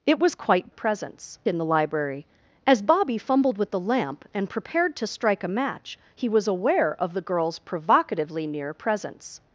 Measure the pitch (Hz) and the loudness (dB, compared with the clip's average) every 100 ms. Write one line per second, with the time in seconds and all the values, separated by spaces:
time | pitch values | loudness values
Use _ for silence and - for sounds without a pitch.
0 | - 311 349 - - 185 - - 226 208 | 2 4 2 0 2 2 0 -6 -4 -4
1 | - - - - 220 170 160 160 156 156 | -8 -14 -20 -4 -2 -2 2 2 2 -2
2 | 143 139 - _ _ _ - 240 202 349 | -4 -6 -14 _ _ _ 2 2 4 2
3 | 294 226 - 262 269 202 202 190 185 247 | 2 -2 2 2 2 0 -2 -2 -2 -2
4 | 139 147 - 202 196 226 - 330 349 - | -2 -8 -8 -6 -4 -6 -4 -2 -2 -2
5 | 226 - 226 196 175 202 269 147 - - | -8 -2 0 0 -2 -2 -4 -6 -14 -20
6 | _ - 247 214 202 180 220 359 170 - | _ -6 2 2 2 0 2 2 2 0
7 | 180 180 170 175 165 165 - 170 160 269 | -4 -4 -2 0 0 -4 -8 -6 4 4
8 | 330 180 156 160 156 147 143 156 226 214 | 4 -4 -4 -4 -4 -6 -6 -4 -2 -2
9 | 151 - - - _ | -4 -12 -20 -20 _